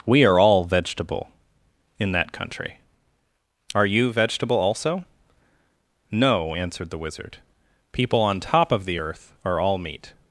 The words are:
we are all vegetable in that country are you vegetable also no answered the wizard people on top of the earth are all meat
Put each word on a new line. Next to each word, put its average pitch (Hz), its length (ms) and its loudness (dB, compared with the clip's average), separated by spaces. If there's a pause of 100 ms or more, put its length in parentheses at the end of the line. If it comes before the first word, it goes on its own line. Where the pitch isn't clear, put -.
we 135 200 6
are 92 140 6
all 98 260 6
vegetable 87 640 -4 (680)
in 101 120 -2
that 87 200 -2
country - 480 -12 (960)
are 104 100 4
you 117 260 0
vegetable 117 460 0
also 156 480 -2 (1040)
no 107 440 0
answered 87 380 -6
the 82 80 -10
wizard - 400 -12 (540)
people 123 280 0
on 101 200 0
top 165 320 2
of 98 120 -2
the 87 140 -4
earth 78 360 -10 (120)
are 90 140 0
all 95 200 0
meat 82 340 -12 (180)